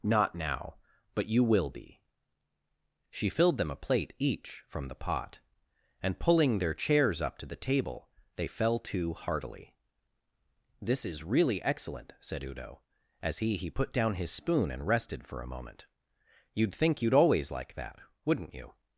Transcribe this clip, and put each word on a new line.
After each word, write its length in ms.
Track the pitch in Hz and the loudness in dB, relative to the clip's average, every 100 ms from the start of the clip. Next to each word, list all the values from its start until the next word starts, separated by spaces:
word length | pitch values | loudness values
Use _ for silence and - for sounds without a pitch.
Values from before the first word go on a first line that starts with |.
"Not 300 | 107 110 101 | 4 4 4
now, 420 | 87 78 67 - - _ _ _ | 0 -2 -2 -6 -14 _ _ _
but 140 | - 104 | -4 2
you 160 | 113 | 2
will 260 | 117 104 73 | 6 4 2
be." 320 | 65 - - _ _ _ _ _ _ _ _ _ _ _ | -6 -16 -20 _ _ _ _ _ _ _ _ _ _ _
She 180 | - 104 | -4 -4
filled 280 | - 175 120 | 4 4 4
them 120 | 80 | -2
a 60 | |
plate 400 | 71 - 123 78 - | -4 0 0 0 -4
each 480 | 139 98 - - _ | -2 -2 -8 -16 _
from 200 | - 69 | -8 -8
the 80 | |
pot; 460 | 67 - 73 - - _ _ _ _ _ _ | -6 -4 -4 -4 -16 _ _ _ _ _ _
and 200 | 95 95 | -4 0
pulling 380 | - 170 143 107 | 4 4 4 2
their 160 | 85 | 0
chairs 460 | 78 - 147 127 78 | -2 2 2 2 0
up 160 | 73 - | -4 -6
to 80 | 69 | -12
the 100 | 76 | -8
table, 520 | - 135 87 - _ _ _ - | -2 0 -2 -10 _ _ _ -6
they 100 | 82 | -6
fell 320 | - 110 117 | 0 0 0
to 340 | - 95 85 | -2 -2 -2
heartily. 640 | 80 - 78 65 50 - _ _ _ _ _ _ _ _ _ _ _ | -4 -2 -2 -4 -14 -18 _ _ _ _ _ _ _ _ _ _ _
"This 240 | 101 135 | -2 0
is 200 | 101 76 | 0 -4
really 360 | 80 131 160 95 | -2 2 2 0
excellent," 500 | - 147 - 67 - - | -2 -2 -4 -6 -12 -8
said 240 | - 73 | -4 -4
Udo, 360 | 67 65 57 - _ _ _ _ | -6 -10 -12 -14 _ _ _ _
as 180 | 82 - | -2 0
he 180 | 110 98 | 0 -2
he 140 | 85 | -4
put 220 | - 135 | -2 -2
down 220 | 127 113 | 0 0
his 160 | 90 85 | 0 0
spoon 400 | - - 165 82 | 0 2 2 2
and 160 | 64 78 | -2 0
rested 380 | 113 - 67 | 2 2 -4
for 180 | - 62 | -6 -10
a 100 | 62 | -8
moment. 340 | 64 58 50 - _ _ _ _ _ _ | -8 -10 -16 -20 _ _ _ _ _ _
"You'd 200 | - 110 | 0 0
think 280 | - 165 151 | 2 0 2
you'd 120 | 117 | 4
always 360 | 131 165 92 69 | 6 6 4 0
like 240 | 65 - | -6 -8
that, 240 | - 58 - - _ | -10 -12 -12 -20 _
wouldn't 300 | - 151 85 | 0 0 -2
you?" 200 | 64 - _ _ | -12 -14 _ _